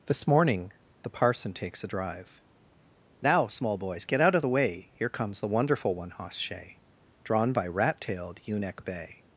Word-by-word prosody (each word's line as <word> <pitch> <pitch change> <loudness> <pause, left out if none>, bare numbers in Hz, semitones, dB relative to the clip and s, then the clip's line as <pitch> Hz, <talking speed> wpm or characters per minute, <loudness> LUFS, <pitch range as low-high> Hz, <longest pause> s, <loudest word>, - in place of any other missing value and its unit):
This 145 - +4
morning 130 - +4 0.3
the - - -8
parson 120 -4 +1
takes 90 0 -7
a - - -5
drive. 95 -2 -7 0.8
Now, - - +5
small 105 -2 -1
boys, 95 -2 -4
get 130 - +1
out 175 +4 +7
of 180 - +4
the 135 - -1
way! 125 -9 0
Here 115 +2 -2
comes 100 -3 -5
the 105 - -2
wonderful 120 +1 +1
one 90 0 -10
hoss - - -8
shay, - - -6 0.4
Drawn 110 +3 +2
by 110 -8 0
rat 85 - +1
tailed, 90 -2 -7
ewe 105 -1 -2
neck 100 -3 -6
bay. 90 -4 -10
105 Hz, 185 wpm, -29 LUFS, 90-125 Hz, 0.8 s, out